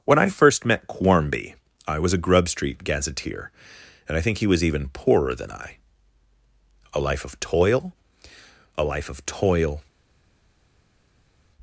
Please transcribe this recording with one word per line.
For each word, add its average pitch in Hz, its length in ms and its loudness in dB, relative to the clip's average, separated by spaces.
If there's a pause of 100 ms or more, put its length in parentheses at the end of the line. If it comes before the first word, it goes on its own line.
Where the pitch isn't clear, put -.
When 143 140 4
I 190 120 2
first - 360 4
met 117 220 0
Quarmby 73 640 2 (340)
I 76 120 -4
was 90 140 0
a 98 40 0
Grub 90 300 4
Street - 360 -8
gazetteer, 69 680 -6 (560)
and 76 100 -4
I 82 40 0
think 104 160 -2
he 110 100 -2
was 87 160 4
even 71 260 -2
poorer 71 460 2
than 57 160 -12
I. - 260 -16 (1160)
A 73 60 -2
life 69 260 -4
of - 140 -16
toil! 110 540 0 (840)
A 76 60 -2
life 73 260 -4
of - 160 -16
toil! 82 560 0 (1800)